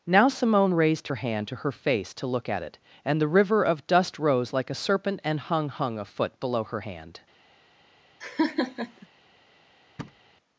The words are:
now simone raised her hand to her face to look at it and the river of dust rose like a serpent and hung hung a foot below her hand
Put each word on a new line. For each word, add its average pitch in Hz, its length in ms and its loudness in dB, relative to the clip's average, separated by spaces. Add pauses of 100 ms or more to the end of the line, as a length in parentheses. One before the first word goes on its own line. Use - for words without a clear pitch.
now 196 220 6
simone 202 440 4
raised 160 360 2
her 135 100 -4
hand 107 320 -4
to 123 80 -8
her 139 160 -4
face 117 420 -2
to - 120 -8
look 123 220 -4
at 95 140 -4
it - 160 -12 (260)
and 151 160 0
the 151 60 2
river 196 380 4
of 160 240 0
dust 180 280 2
rose 131 360 0
like 131 180 -2
a 135 100 -6
serpent 196 460 -2
and 151 160 -2
hung 156 280 -2
hung 120 300 -4
a 101 60 -6
foot - 340 -6
below 120 260 -2
her 107 160 -8
hand 87 420 -12 (3500)